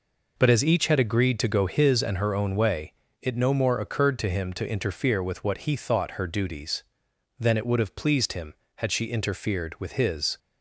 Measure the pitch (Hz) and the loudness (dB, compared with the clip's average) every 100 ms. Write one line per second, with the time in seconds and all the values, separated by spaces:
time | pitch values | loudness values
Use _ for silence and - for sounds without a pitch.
0 | _ _ _ _ 123 117 147 170 - 147 | _ _ _ _ 4 6 4 2 4 2
1 | 113 113 127 117 113 104 92 - 147 120 | 4 4 2 2 2 2 2 2 4 4
2 | - 92 104 101 101 98 110 80 78 _ | 0 0 0 0 0 2 0 0 -6 _
3 | _ _ 127 117 123 139 131 120 104 - | _ _ -4 0 0 2 2 0 -4 0
4 | 143 131 101 95 92 90 110 104 104 - | 0 2 -2 0 -2 -4 -4 -2 -4 -2
5 | 131 101 92 90 101 98 - 143 - 110 | 0 0 -2 -2 -4 -2 -4 -4 0 -2
6 | 85 - 92 101 95 78 78 - _ _ | 0 -4 -4 -2 -4 -6 -8 -10 _ _
7 | _ _ _ _ 117 110 120 120 104 - | _ _ _ _ 0 0 0 0 0 -2
8 | 151 143 - 90 78 - _ - 110 - | 0 0 -2 -6 -10 -16 _ -6 -4 -4
9 | 117 117 104 92 - 95 82 - 92 - | -4 -2 -4 -4 -2 -2 -4 -8 -8 0
10 | 113 80 - - _ _ | 0 0 -6 -6 _ _